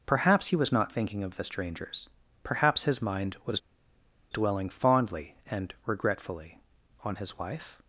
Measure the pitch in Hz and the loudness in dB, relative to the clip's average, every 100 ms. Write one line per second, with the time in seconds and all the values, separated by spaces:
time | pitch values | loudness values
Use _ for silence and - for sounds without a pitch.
0 | - 135 180 202 - 170 131 117 104 - | 2 2 6 4 4 2 4 2 2 0
1 | 107 104 95 - 92 - 87 82 - - | -2 -2 -6 -6 -6 -6 -6 -8 -8 -10
2 | - _ _ _ - - 151 - - 131 | -10 _ _ _ -6 2 4 4 2 2
3 | 107 95 98 - - 107 _ _ _ _ | 0 -2 -4 -6 -4 -4 _ _ _ _
4 | _ _ _ - 104 98 95 - 131 131 | _ _ _ 0 0 0 -4 2 4 4
5 | 113 85 76 - - 104 92 - - 101 | 2 -6 -10 -18 -6 -6 -6 -8 -6 0
6 | 110 95 - 85 80 - _ _ _ _ | 0 0 -6 -10 -12 -20 _ _ _ _
7 | 107 95 98 - 87 151 - - | -8 -6 -8 -8 -8 -8 -12 -20